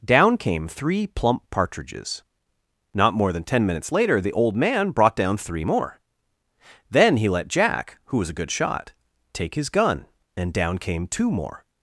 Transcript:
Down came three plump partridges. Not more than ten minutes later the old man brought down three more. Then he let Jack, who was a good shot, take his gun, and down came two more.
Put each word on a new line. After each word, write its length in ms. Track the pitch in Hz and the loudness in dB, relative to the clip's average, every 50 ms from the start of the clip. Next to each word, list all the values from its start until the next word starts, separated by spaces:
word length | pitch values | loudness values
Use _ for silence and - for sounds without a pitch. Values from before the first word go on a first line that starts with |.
| - | 4
Down 340 | 107 120 135 180 220 240 | 6 6 6 6 6 4
came 300 | 226 - - 87 80 80 | 2 0 -2 -2 -2 -4
three 380 | 80 - - 135 156 185 208 214 | -6 -8 -6 -4 -2 -2 -2 -4
plump 380 | 196 _ - - 117 120 - _ _ | -6 _ 0 0 0 0 0 _ _
partridges. 720 | - 104 90 - - - 65 - - - - - - - _ _ _ _ _ _ _ _ _ _ _ _ _ _ _ | -2 -2 -2 -2 -4 -14 -14 -12 -14 -14 -12 -12 -12 -14 _ _ _ _ _ _ _ _ _ _ _ _ _ _ _
Not 200 | 98 98 113 90 | 4 4 4 4
more 180 | 110 101 95 | 2 0 2
than 120 | 85 85 82 | 0 -2 -4
ten 220 | - 135 123 110 | 0 0 2 2
minutes 260 | 95 85 78 - - | 2 0 -2 -4 -4
later 280 | 151 196 240 214 143 101 | -2 0 2 2 2 0
the 120 | 92 101 - | 0 -2 0
old 220 | 107 117 113 98 | 2 0 0 2
man 360 | 113 151 220 269 214 196 196 | 0 -2 0 0 -2 -2 -2
brought 240 | 143 - 107 107 - | 2 4 4 4 4
down 220 | - 95 92 101 | 2 0 0 0
three 260 | 101 - - 85 80 | -2 -4 -8 -6 -4
more. 380 | 80 - 73 73 65 67 - _ _ _ _ _ _ _ _ _ _ _ _ _ _ - - _ _ _ | -2 -2 -2 -2 -2 -4 -10 _ _ _ _ _ _ _ _ _ _ _ _ _ _ -20 -20 _ _ _
Then 280 | 113 139 208 233 160 | 4 4 6 6 4
he 120 | 110 110 101 | 4 2 2
let 200 | 90 87 82 - | 0 0 -2 -2
Jack, 500 | - 165 208 - - - - - - _ _ | 0 0 2 2 0 -4 -6 -10 -16 _ _
who 120 | - - | -2 -2
was 120 | 120 90 78 | -2 0 -2
a 40 | 82 | -4
good 180 | - 82 - | -6 -6 -6
shot, 420 | - - 156 - - - - - _ _ _ _ _ _ _ _ - | -4 -4 -2 -2 -4 -6 -8 -12 _ _ _ _ _ _ _ _ -8
take 220 | - 151 131 - | -6 -6 -4 -4
his 140 | 151 147 - | -6 -6 -2
gun, 360 | - 196 226 196 95 69 - _ _ _ _ _ _ | 0 0 2 2 0 -2 -6 _ _ _ _ _ _
and 160 | 92 90 90 82 | -4 -4 -2 0
down 260 | 95 87 85 90 92 | 0 0 0 -2 -4
came 280 | - - 87 82 87 | -4 -4 -4 -4 -4
two 240 | - - - 233 240 | -4 -2 -2 -2 0
more. 340 | 196 95 73 - - - _ _ _ _ | 0 -2 -4 -6 -10 -16 _ _ _ _